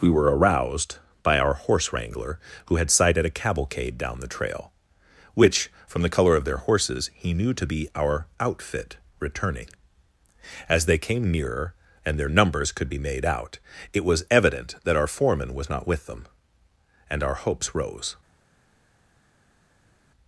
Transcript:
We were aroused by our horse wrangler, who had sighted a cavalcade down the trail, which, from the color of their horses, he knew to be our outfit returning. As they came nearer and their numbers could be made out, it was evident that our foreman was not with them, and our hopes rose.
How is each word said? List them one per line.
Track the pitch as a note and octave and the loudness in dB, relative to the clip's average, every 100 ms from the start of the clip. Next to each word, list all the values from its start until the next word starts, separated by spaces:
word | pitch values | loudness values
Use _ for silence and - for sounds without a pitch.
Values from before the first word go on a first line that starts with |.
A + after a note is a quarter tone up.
We | F2 | 6
were | D#2 D2 | 6 4
aroused | C#2+ F#2+ C#2+ B1 C2+ - - _ _ | 6 4 4 -2 -4 -6 -10 _ _
by | D#2 D2 | 0 2
our | C#2 | 2
horse | C#2 - G2 - | 0 0 0 0
wrangler, | B1 A1+ A1+ A#1+ D#2+ - - | -6 -8 -8 -8 -10 -14 -20
who | - F2 | -2 0
had | E2 | 2
sighted | - F2+ E2 | 4 4 4
a | E2 - | 0 -2
cavalcade | A2 E2+ C2+ - B1 A#1+ | -2 -2 -4 -6 -8 -6
down | C2 B1 | -8 -8
the | B1 | -12
trail, | - - - - _ _ _ _ _ - | -8 -8 -8 -12 _ _ _ _ _ -8
which, | - G#2 - - _ - | 6 6 6 -6 _ -8
from | - | -2
the | E2+ | 0
color | - F#2 | 4 4
of | D#2 | 4
their | C#2+ C2+ | 0 -4
horses, | - G#2 - B1+ - | 0 0 0 -4 -8
he | _ F2+ | _ -4
knew | E2+ A#2 | -2 -2
to | B2 D#2+ | -4 -4
be | D#2 D#2 | -4 -6
our | D2+ D2 D2+ D#2 _ | -2 -2 -2 -6 _
outfit | A#2 F#2 - B1+ - - _ _ | -6 -4 -8 -10 -10 -20 _ _
returning. | C#2+ - G2 B1+ G1+ - _ _ _ _ _ _ - - - | -10 -4 -6 -6 -12 -20 _ _ _ _ _ _ -20 -18 0
As | E2 D#2+ | 2 4
they | D#2+ | 2
came | - A#2 G#2 | 2 -2 0
nearer | E2 C2 A#1+ E2+ - _ _ | 0 -2 -6 -8 -12 _ _
and | D#2 D2+ | -6 -2
their | C#2+ | 2
numbers | E2+ G2+ D2 C#2+ | 2 2 0 -4
could | - C2 | -4 -6
be | C#2+ | -6
made | C#2+ C2 E2+ | -6 -2 -2
out, | B1+ A#1 - _ - - | -2 -8 -18 _ -20 -4
it | G2+ F2 | -2 2
was | E2 - | 0 6
evident | A#2+ F2 C2+ A#1+ - E2+ | 6 6 0 -12 -6 0
that | D#2 | 0
our | D2+ | 0
foreman | - C#3 D#2+ B1 | 0 0 0 -4
was | C2 C#2+ | -8 -6
not | C#2 E2+ | -6 -2
with | E2 - | -4 -4
them, | A1 - _ _ _ _ _ _ _ _ | -16 -16 _ _ _ _ _ _ _ _
and | D2+ | -4
our | C#2 | -4
hopes | C2+ - F2+ - D#2+ | -2 -4 -4 -4 -6
rose. | C2 - - - _ _ _ _ _ _ _ _ _ _ _ _ _ _ _ _ _ _ _ _ | -6 -8 -12 -14 _ _ _ _ _ _ _ _ _ _ _ _ _ _ _ _ _ _ _ _